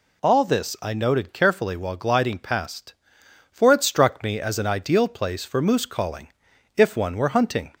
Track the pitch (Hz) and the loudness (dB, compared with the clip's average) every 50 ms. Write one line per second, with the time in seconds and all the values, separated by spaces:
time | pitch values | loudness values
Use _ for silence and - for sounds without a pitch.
0 | _ _ _ _ - 165 233 277 269 180 143 101 85 - - - - 107 110 110 | _ _ _ _ 2 2 2 2 2 2 0 -2 -2 -6 -10 -8 -8 -6 -4 -2
1 | 113 120 139 131 101 90 - - 175 196 185 - 120 95 92 87 92 92 92 87 | 0 0 0 0 -2 -6 -2 2 2 2 2 0 -6 -6 -6 -6 -6 -6 -8 -4
2 | - 113 120 127 127 123 104 87 - - 123 107 80 - - - _ - _ _ | 0 2 2 2 2 0 -4 -8 -4 -4 -4 -4 -4 -6 -14 -16 _ -20 _ _
3 | _ _ _ _ _ - - _ _ _ _ - 226 247 285 277 - - - - | _ _ _ _ _ -20 -20 _ _ _ _ 2 4 4 4 4 2 -2 4 4
4 | 135 120 - - - 107 104 107 - 110 104 - 104 104 101 101 95 - 160 208 | 4 4 2 -2 -6 -4 -4 -4 -4 -4 -4 -2 -2 -2 -2 -4 -2 0 2 2
5 | 240 - - - 104 90 90 92 - - - 131 147 196 247 240 - - - - | 2 0 -2 -6 -4 -4 -4 -6 -10 -4 -4 -2 0 0 0 0 -2 -6 -6 -4
6 | 98 82 73 71 71 - _ _ _ _ _ _ _ _ _ - 214 208 - 117 | -4 -4 -6 -10 -16 -20 _ _ _ _ _ _ _ _ _ 2 2 2 4 -2
7 | 101 87 87 101 135 143 - 240 240 226 - - 71 - _ _ | -2 -2 -2 -2 -2 0 2 2 2 2 -2 -6 -6 -6 _ _